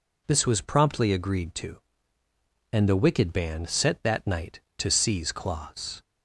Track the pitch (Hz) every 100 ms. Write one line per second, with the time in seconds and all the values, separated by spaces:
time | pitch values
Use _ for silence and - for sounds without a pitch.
0 | _ _ - 147 - 107 - 143 147 -
1 | 110 95 95 95 82 - 85 85 _ _
2 | _ _ _ _ _ _ _ 110 101 98
3 | 147 - 92 92 82 80 85 - - -
4 | 113 110 - 87 - - _ - 98 -
5 | - 95 82 - 101 80 73 - - -
6 | _ _